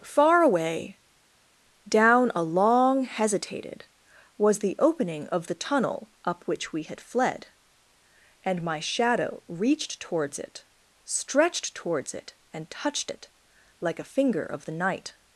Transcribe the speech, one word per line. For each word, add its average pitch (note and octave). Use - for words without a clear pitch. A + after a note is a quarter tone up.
Far D#4+
away, E3+
down A#3
a E3+
long A#3+
hesitated, -
was G#3
the G3+
opening G3
of E3+
the F3
tunnel -
up -
which -
we D#3
had -
fled, -
and F3+
my D#3+
shadow -
reached A3
towards D3+
it, -
stretched -
towards -
it, -
and D#3+
touched -
it, -
like E3+
a -
finger B3+
of -
the D#3
night. F3